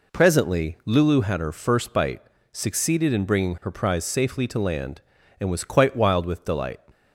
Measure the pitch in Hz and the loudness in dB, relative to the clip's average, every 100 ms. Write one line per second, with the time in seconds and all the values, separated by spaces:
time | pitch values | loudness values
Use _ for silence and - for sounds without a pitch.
0 | _ - 170 156 85 87 80 82 - 127 | _ 4 6 6 2 0 -2 -6 0 2
1 | 151 143 101 90 78 - - 120 - 104 | 4 4 2 -2 -4 -4 0 0 0 -2
2 | 73 60 _ _ _ - 107 - - 165 | -2 -4 _ _ _ -8 -6 -4 -2 0
3 | 156 113 95 101 92 87 98 - 104 87 | 0 0 0 0 0 -4 -10 -4 -2 -2
4 | - - 127 - 123 117 95 76 65 71 | -2 -2 -2 -2 -4 -2 -2 -2 -6 -12
5 | _ _ _ _ 98 87 - - 135 120 | _ _ _ _ -4 -4 0 2 2 2
6 | 104 90 87 85 - 78 65 57 _ _ | 2 2 -2 -6 -4 -4 -4 -10 _ _
7 | _ | _